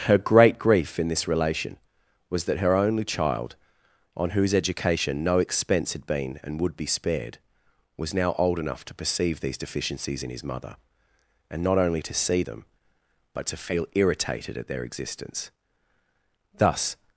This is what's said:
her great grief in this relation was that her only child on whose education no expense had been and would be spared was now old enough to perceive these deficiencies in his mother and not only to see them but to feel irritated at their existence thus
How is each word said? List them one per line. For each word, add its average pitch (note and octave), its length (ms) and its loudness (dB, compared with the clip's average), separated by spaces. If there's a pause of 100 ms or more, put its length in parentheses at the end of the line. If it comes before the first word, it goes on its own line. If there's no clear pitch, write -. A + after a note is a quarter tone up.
her G#2 120 6
great A2+ 400 8
grief G2 400 2
in E2 120 0
this D#2+ 180 -2
relation D#2+ 500 0 (540)
was F2 140 -2
that D2+ 120 0
her F#2 180 4
only G#2+ 280 2
child C2 520 -2 (640)
on F2 140 0
whose G2 200 2
education E2+ 720 0
no F2+ 140 2
expense - 560 0
had - 140 -10
been C#2 360 -4
and D2+ 160 -6
would E2+ 160 0
be D#2 120 -6
spared C2+ 500 -4 (640)
was D#2+ 140 -4
now F2+ 260 0
old F2 180 2
enough D2+ 280 -6
to - 100 -16
perceive E2+ 460 -2
these C2+ 180 -6
deficiencies C#2 640 -6
in B1+ 80 -8
his B1 120 -10
mother B1 360 -10 (720)
and E2 120 -6
not F#2 160 4
only E2+ 260 2
to - 100 -10
see F2+ 300 0
them A1+ 240 -8 (680)
but - 140 -6
to - 80 -6
feel E2+ 380 -4
irritated D2+ 600 0
at A#1 120 -8
their B1+ 160 -6
existence - 640 -10 (1040)
thus - 420 2 (180)